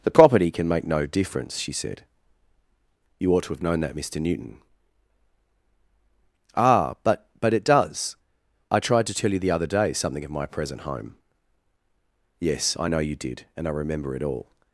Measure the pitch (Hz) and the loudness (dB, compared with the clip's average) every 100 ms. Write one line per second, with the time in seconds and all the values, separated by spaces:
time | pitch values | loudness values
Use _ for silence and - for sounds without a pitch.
0 | - - 156 117 85 - 82 85 - 78 | 6 8 8 8 2 0 -2 -2 0 -2
1 | 73 95 95 - - - - 71 - 50 | 0 -2 -4 -6 -8 -10 -8 -8 -8 -10
2 | _ _ _ _ _ _ _ _ _ _ | _ _ _ _ _ _ _ _ _ _
3 | _ _ 92 90 - 78 87 85 78 76 | _ _ 2 2 0 -4 -2 0 -2 -6
4 | - 76 80 67 58 53 _ _ _ _ | -8 -4 -2 -4 -8 -18 _ _ _ _
5 | _ _ _ _ _ _ _ _ _ _ | _ _ _ _ _ _ _ _ _ _
6 | _ _ _ _ _ - 123 113 69 - | _ _ _ _ _ 2 4 4 2 -2
7 | 110 104 _ _ 113 110 120 143 80 73 | 0 0 _ _ 0 0 4 4 4 -4
8 | - - _ _ _ _ _ 107 - 120 | -10 -12 _ _ _ _ _ 0 2 0
9 | 110 - 110 95 90 82 80 101 101 - | 0 -2 -2 0 0 0 0 0 0 -2
10 | 85 71 71 73 71 - 73 65 73 65 | -4 -6 -8 -8 -6 -6 -8 -8 -8 -8
11 | 53 - _ _ _ _ _ _ _ _ | -10 -18 _ _ _ _ _ _ _ _
12 | _ _ _ _ 85 67 - - 85 80 | _ _ _ _ -4 -2 -2 -2 -2 0
13 | 76 71 64 60 - - 80 76 76 78 | -2 -6 -8 -10 -14 -8 -6 -4 -4 -4
14 | 69 65 73 64 - _ _ | -6 -6 -6 -6 -10 _ _